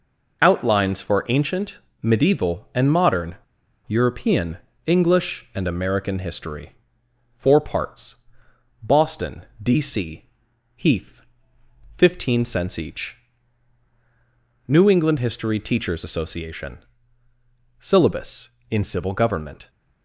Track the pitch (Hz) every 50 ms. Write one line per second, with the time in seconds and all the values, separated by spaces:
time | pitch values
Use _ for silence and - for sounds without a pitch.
0 | _ _ _ _ _ _ _ _ 151 175 190 - - 117 107 101 98 95 98 -
1 | - - 104 98 - - 120 139 147 - - 185 202 - - - _ _ _ _
2 | - 113 113 107 143 185 202 - 95 87 85 87 - _ _ 123 131 139 156 175
3 | 185 151 - 87 82 85 - - _ _ _ _ _ _ _ _ _ - 107 113
4 | 123 123 120 - - 240 190 113 85 82 82 - _ _ _ _ _ - 175 180
5 | 170 170 180 180 - - - - - _ _ 101 95 87 87 87 92 92 95 98
6 | - - 98 92 95 87 - - - 80 76 73 71 - _ _ _ _ _ _
7 | _ _ _ _ _ _ _ _ - 135 139 151 147 - - 90 - - - -
8 | - - - _ _ - - - _ - _ _ _ _ _ _ - 107 135 151
9 | 160 151 - - 87 71 67 87 - - _ - 101 113 123 156 139 - - 110
10 | 87 80 78 - _ _ _ _ _ _ _ _ _ _ _ _ - 170 123 87
11 | - - - - _ _ _ _ _ _ _ _ _ _ _ _ - - - -
12 | 180 175 170 - - - 120 120 120 - - 92 87 92 - - 80 78 - -
13 | - - - _ _ _ _ _ _ _ _ _ _ _ _ _ _ _ _ _
14 | _ _ _ _ _ _ _ _ _ _ _ _ _ - 135 165 190 208 190 180
15 | 156 156 156 131 123 117 - - - 113 107 107 - - 127 113 - - 85 82
16 | - - - 87 80 - - 85 80 80 78 - - 67 - - _ _ _ _
17 | _ _ _ _ _ _ _ _ _ _ _ _ _ _ _ _ - - 196 190
18 | 151 104 82 - - - - - - - _ _ _ _ 113 107 101 - - 92
19 | 80 95 98 - 117 117 104 80 78 73 73 - - _ _ _ _ _ _ _